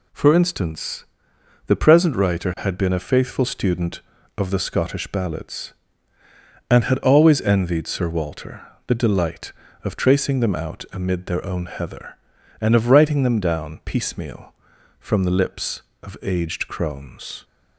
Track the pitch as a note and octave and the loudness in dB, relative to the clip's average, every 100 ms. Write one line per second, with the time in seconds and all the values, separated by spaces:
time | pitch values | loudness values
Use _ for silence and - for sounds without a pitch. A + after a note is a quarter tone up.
0 | _ - D3 E3+ F3 - E2 D#2 - - | _ 2 4 6 2 -2 -6 -6 -12 -14
1 | _ _ _ _ _ _ - G#2 - E3+ | _ _ _ _ _ _ -2 2 6 6
2 | F3+ G#2 F#2 E2+ F#2+ F2+ G2+ F#2+ F#2+ F2+ | 6 2 0 0 -4 -4 -4 -2 0 0
3 | - B2+ B2+ - B2 - F#2+ E2+ F2 - | 0 0 0 -2 -4 0 -2 0 -2 -6
4 | _ _ _ - F#2 F#2 - G2 E2 F#2 | _ _ _ -6 -2 -2 -2 -2 -2 -6
5 | - G2 F#2 D#2 - - - _ _ _ | -6 -4 -4 -6 -10 -14 -16 _ _ _
6 | _ _ _ _ _ _ _ A#2+ A2+ C3 | _ _ _ _ _ _ _ 2 2 0
7 | C3 C#3+ D#3+ C#3+ G#2+ G2+ F2 E2+ D#2 - | 4 6 6 4 2 2 2 -2 -4 -4
8 | F2 E2 D2+ D2 - - - _ - A#2+ | -2 -2 -4 -8 -14 -16 -20 _ -4 0
9 | A2+ F#2+ E2 - - - - _ G2+ - | 2 2 0 -4 -18 -20 -20 _ -10 0
10 | B2+ C#3+ - C3+ A#2 F2 D#2+ - - F#2 | 2 2 2 0 0 -2 -6 -10 -12 -6
11 | F#2 F#2 F2+ F2 - F2+ F2+ - E2+ - | -4 -4 -2 -4 -4 -6 -6 -6 -8 -8
12 | - - _ _ _ _ A2 A#2 A#2 C#3 | -16 -20 _ _ _ _ 2 2 6 6
13 | D3+ D3 B2+ A#2 F2 D#2+ D2+ D#2+ - A#2+ | 6 2 0 0 0 -2 -6 -12 -6 -4
14 | - - D#2 - - _ _ _ _ _ | -4 -8 -10 -12 -20 _ _ _ _ _
15 | - G#2 F2+ F#2 F#2 - - - _ _ | -2 0 2 2 0 -4 -10 -12 _ _
16 | F#2+ F#2 F#2+ F2+ E2 - - - E2 C#2 | -16 -10 -4 -2 -4 -6 -10 -4 -4 -6
17 | C#2 B1 - - _ _ _ | -14 -16 -16 -16 _ _ _